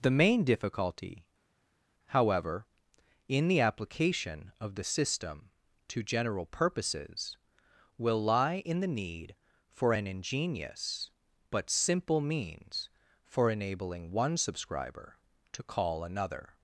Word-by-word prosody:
The 130 - +5
main 195 - +7
difficulty, 100 - -1 0.8
however, - - +2 0.6
in 140 +5 +3
the 180 -4 +6
application 110 - 0
of 105 -3 -7
the - - -6
system 75 0 -1 0.4
to 120 - -4
general 110 -5 -1
purposes - - -1 0.6
will 115 -2 +2
lie 130 - +4
in 170 +2 -1
the 195 - 0
need 90 - -5 0.4
for 120 -2 +3
an 105 -3 +1
ingenious 120 - -3 0.4
but - - -2
simple 175 -3 +4
means 145 - -4 0.3
for 120 -3 +3
enabling 95 -5 -5
one 120 - +2
subscriber 170 - -3 0.4
to - - -8
call 80 -1 -2
another. 95 +3 -5
115 Hz, 110 wpm, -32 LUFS, 95-155 Hz, 0.8 s, main